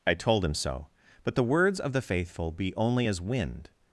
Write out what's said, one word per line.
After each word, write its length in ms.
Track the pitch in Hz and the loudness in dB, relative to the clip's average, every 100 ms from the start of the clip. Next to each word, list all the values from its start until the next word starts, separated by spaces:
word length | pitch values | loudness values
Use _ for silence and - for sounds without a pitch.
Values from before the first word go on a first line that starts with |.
| - | 2
I 60 | |
told 300 | 87 - 110 | 2 4 4
him 100 | 87 | 2
so; 340 | 76 73 65 73 _ _ - | 0 -4 -6 -10 _ _ -6
but 120 | - | -2
the 80 | - | 0
words 360 | 120 156 190 185 | 2 4 4 2
of 140 | 143 | -2
the 80 | 131 | -4
faithful 520 | - 92 87 - 82 | 0 -2 -2 -4 -6
be 220 | 82 95 - | -2 -4 0
only 320 | 113 123 117 | 0 2 0
as 140 | 90 | -2
wind!" 480 | 90 127 71 60 - _ _ | -4 -4 -4 -8 -16 _ _